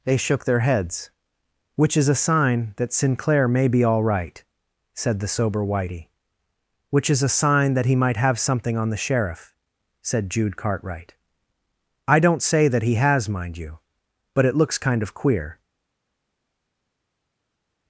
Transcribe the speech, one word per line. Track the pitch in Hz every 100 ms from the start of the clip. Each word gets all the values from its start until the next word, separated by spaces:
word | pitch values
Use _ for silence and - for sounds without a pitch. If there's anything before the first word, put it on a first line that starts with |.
They | - 131
shook | - 143
their | - 120
heads. | 127 120 85 - - _ _ _ _ _ _
"Which | - 151 156
is | 143
a | 135
sign | - 160 135 120 113 101
that | 123
Sinclair | - 139 123 - 147 123
may | 127 131
be | 123
all | 117 113
right," | 110 101 85 - _ _ _ _ _
said | - 131 101
the | 101
sober | - 113 104
Whitey. | 101 101 90 87 80 _ _ _ _ _ _ _ _
"Which | 143 139
is | 135
a | 135
sign | - 147 143 139
that | 131
he | 123
might | 131 127 107
have | 131 120
something | - 123 120 113
on | 110
the | 107
sheriff," | - 127 98 82 - _ _ _ _ _
said | - 120 95
Jude | 113 107 92
Cartwright. | 107 95 95 82 - _ _ _ _ _ _ _ _ _ -
"I | 151
don't | 175 160
say | - 156 151
that | 120
he | 113
has, | 113 143 143 104
mind | 98 87 85
you, | 80 80 _ _ _ _ _
but | -
it | 131
looks | 135 156 -
kind | 135 117
of | 107
queer. | - 143 104 76 - _ _ _ _ _ _ _ _ _ _ _ _ _ _ _ _ _ _ _ _ _ _